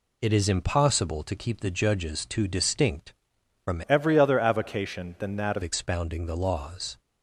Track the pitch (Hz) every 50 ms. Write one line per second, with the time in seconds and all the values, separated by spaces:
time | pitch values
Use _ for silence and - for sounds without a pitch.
0 | _ _ _ _ - 107 107 107 95 101 98 92 - - - 143 143 143 - -
1 | 101 80 78 76 76 - 101 - - 120 110 - - 98 90 - 107 107 104 95
2 | 85 78 78 - - - - 113 107 98 95 92 90 - - - 151 110 76 76
3 | _ - _ _ _ _ _ _ _ _ _ _ _ - 90 82 87 - 139 151
4 | 143 160 156 151 139 135 135 123 113 113 110 110 107 - - 107 98 - - 95
5 | 90 87 87 _ 107 98 101 104 104 104 101 101 90 82 - - - - 90 87
6 | 85 80 82 82 85 82 82 85 92 95 90 78 69 76 85 92 - - - _
7 | _ _ _ _